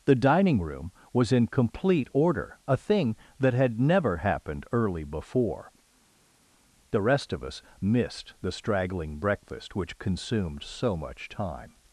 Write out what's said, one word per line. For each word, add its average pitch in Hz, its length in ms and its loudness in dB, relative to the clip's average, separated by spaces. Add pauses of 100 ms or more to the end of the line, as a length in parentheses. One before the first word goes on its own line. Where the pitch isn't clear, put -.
The 139 100 6
dining 143 440 4
room 76 320 -6 (220)
was 120 180 4
in 120 160 6
complete 135 640 0
order, 147 460 0 (100)
a 135 80 2
thing 156 400 0 (240)
that 131 140 4
had 120 260 2
never 139 380 4
happened 76 540 -2
early 101 320 0
before; 78 680 -4 (1160)
the 107 140 0
rest 131 300 0
of 80 100 -10
us 65 180 -12 (200)
missed 104 600 -2
the 95 100 -4
straggling 92 680 -4
breakfast 98 560 -4
which 90 240 -6
consumed 90 640 -4
so 107 340 -4
much 69 320 -12
time. 80 460 -10 (180)